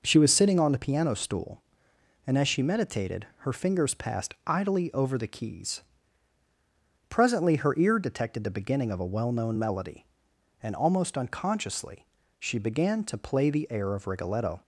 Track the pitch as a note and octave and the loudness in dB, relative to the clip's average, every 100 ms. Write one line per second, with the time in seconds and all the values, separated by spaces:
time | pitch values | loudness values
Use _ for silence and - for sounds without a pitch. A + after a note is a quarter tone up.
0 | - D#3 D3 - G3+ F3+ D3+ C#3 - C#3+ | 6 6 8 6 6 6 4 2 0 0
1 | D#3+ G#2 - F#2+ - - _ _ _ _ | 0 -2 -4 -6 -6 -14 _ _ _ _
2 | _ _ - C3+ C#3 - C3+ G#3+ G3+ A2+ | _ _ -2 0 2 0 0 0 -2 -2
3 | F#2+ F#2 - _ C#3 - F#3 F#3+ C#3+ - | -4 -6 -10 _ -6 -2 0 2 0 -2
4 | A2+ G2+ - - - E3 G3+ G3 F3 C3+ | -4 -4 -6 -10 -2 -2 0 0 -2 -2
5 | C3+ C3 G#2+ - A2 F2 F#2+ - _ _ | -2 -2 -6 -8 -10 -8 -10 -10 _ _
6 | _ _ _ _ _ _ _ _ _ _ | _ _ _ _ _ _ _ _ _ _
7 | _ - B3 A3+ F3 D3+ D3 D3+ F#3 A3+ | _ 4 4 6 2 4 2 4 4 4
8 | C#3+ - A2+ A#2 G#2+ G2+ G2 C#3 A#2 F#2 | -2 -4 -4 -2 -4 -6 -2 -2 0 -2
9 | F2+ G#2 A#2+ A#2+ A2+ A2 A2 F#2+ D#2 - | -2 -2 -2 -2 -2 0 -2 -2 -6 -14
10 | _ _ _ _ _ _ A2+ - D#3 F#3 | _ _ _ _ _ _ -8 -2 0 2
11 | F3 C#3 B2 - F#3 G#3+ - - - - | 0 -4 -6 -4 -2 -2 -4 -8 -10 -16
12 | _ _ _ _ - A#2 A2 A#2+ F3+ A3 | _ _ _ _ -6 -2 -2 0 0 0
13 | G#3+ G2+ - C3+ D3 D3 D3+ A2 G2 G2+ | -4 -8 -2 2 2 0 -2 -4 -2 -2
14 | G2 F#2 F2 G#2+ G2+ E2 | -4 -6 -2 -2 -2 -4